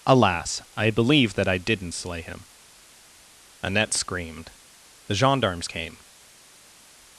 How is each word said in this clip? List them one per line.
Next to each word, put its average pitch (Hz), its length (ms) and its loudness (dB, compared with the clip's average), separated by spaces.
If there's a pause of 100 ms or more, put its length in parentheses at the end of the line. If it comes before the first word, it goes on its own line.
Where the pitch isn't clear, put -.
Alas, 101 560 4 (140)
I 110 140 2
believe 117 460 2
that 98 120 0
I 92 120 0
didn't 92 340 -4
slay 85 300 -10
him. - 240 -14 (1160)
Annette 101 320 -2
screamed. 82 580 -8 (560)
The 104 60 -2
gendarmes 110 540 0
came. 80 340 -10 (1200)